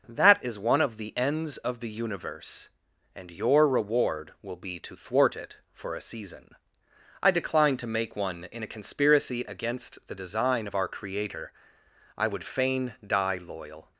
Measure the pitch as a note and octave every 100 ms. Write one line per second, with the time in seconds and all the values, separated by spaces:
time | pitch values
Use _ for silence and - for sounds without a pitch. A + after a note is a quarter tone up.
0 | - A#2 F3+ G3+ B2 G#2 G#2+ C#3+ C#3+ A2
1 | G#2+ - C3 D#3 D#3+ C3 B2 A#2 A#2 G#2+
2 | A2+ G2 E2 D#2 - - - _ _ _
3 | _ - F2 E2+ A2+ D3 D3+ B2+ G2+ A#2+
4 | G#2+ D#2 D#2 - G2+ F2+ F#2+ F2 - F#2
5 | - B2+ C3 - F2 - _ - F2+ E2
6 | - A2+ G2 D2+ - - _ _ _ _
7 | - - F#3+ E3+ - D#3 D3 C3 A#2 A2+
8 | A2+ G#2 G2 F2 F2 A2+ A2 A2 G2+ -
9 | C#3+ D3 - A#2+ A#2+ G2 A#2 B2 - -
10 | - G2 F#2 G#2 B2+ B2 G#2 G2 F#2 -
11 | G2 G2 G#2 D#2+ D#2 _ - _ _ _
12 | _ - G#2+ G2 - - C3 C3 B2+ -
13 | G2+ G2+ F#2+ F#2+ E2+ D#2+ D2+ D#2 -